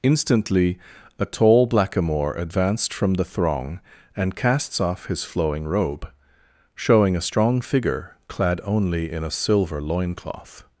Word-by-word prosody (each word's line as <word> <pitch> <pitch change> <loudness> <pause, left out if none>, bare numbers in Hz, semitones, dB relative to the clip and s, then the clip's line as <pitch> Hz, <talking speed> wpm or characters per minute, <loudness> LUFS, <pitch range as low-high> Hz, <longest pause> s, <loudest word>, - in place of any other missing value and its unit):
Instantly 105 -10 +2 0.4
a - - 0
tall 115 +3 +5
blackamoor 85 -9 0
advanced 95 +5 -1
from 95 -2 0
the 95 -1 0
throng 80 -3 -3 0.4
and 95 0 -2
casts 130 +3 0
off 90 +1 -2
his - - -3
flowing 75 -2 -3
robe, 80 -4 -2 0.7
showing 105 -5 +4
a 85 - -3
strong 115 +7 +1
figure 130 0 -2
clad 90 -1 -1
only 90 -6 -1
in 80 -1 -5
a 80 - -5
silver 90 -6 0
loincloth. 90 +3 -6
90 Hz, 135 wpm, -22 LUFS, 85-105 Hz, 0.7 s, tall